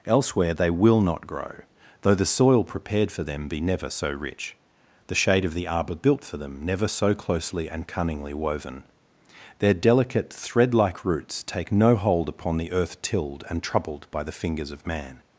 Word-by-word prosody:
Elsewhere 85 -2 +2
they 85 0 +2
will 110 +6 +6
not 85 -5 -1
grow, - - -9 0.4
though 100 0 +5
the 95 0 +1
soil 130 -2 +6
prepared 105 0 -2
for 90 - -5
them 75 -1 -7
be 75 +1 -5
never 90 +1 -2
so - - -3
rich, 70 +1 -7 0.5
the - - -6
shade 95 0 +4
of 85 - -3
the 90 +1 -4
arbour 85 +2 -2
built 140 - +2
for - - -10
them 70 0 -11
never 95 +4 0
so 105 0 +1
closely 85 -2 -4
and 80 +2 -9
cunningly 75 -5 -4
woven. 75 -3 -5 0.7
Their 100 0 +5
delicate, 120 +6 +3
thread 120 0 +2
like 105 -6 +3
roots - - -3
take - - -6
no 115 +4 +6
hold 85 -7 +1
upon 85 +1 -4
the 80 +1 -4
earth 90 -2 -2
tilled 70 -1 -3
and 85 -1 -4
troubled 75 -2 -3
by - - -5
the - - -8
fingers 80 -4 -5
of 70 0 -15
man. 70 -6 -7
85 Hz, 185 wpm, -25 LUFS, 75-100 Hz, 0.7 s, will